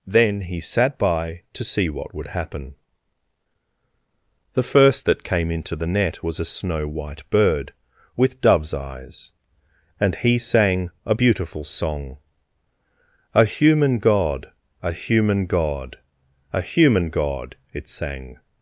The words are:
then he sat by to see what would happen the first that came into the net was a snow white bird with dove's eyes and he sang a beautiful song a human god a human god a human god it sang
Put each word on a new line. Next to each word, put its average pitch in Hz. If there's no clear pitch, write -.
then 104
he 87
sat 123
by 82
to -
see 92
what 71
would 73
happen 76
the 127
first 139
that -
came 85
into 82
the 82
net 90
was 82
a 85
snow 80
white 76
bird 82
with 127
dove's 82
eyes 67
and 98
he 120
sang 95
a 110
beautiful 107
song 71
a 113
human 147
god 90
a 87
human 104
god 73
a 92
human 104
god 69
it 73
sang 65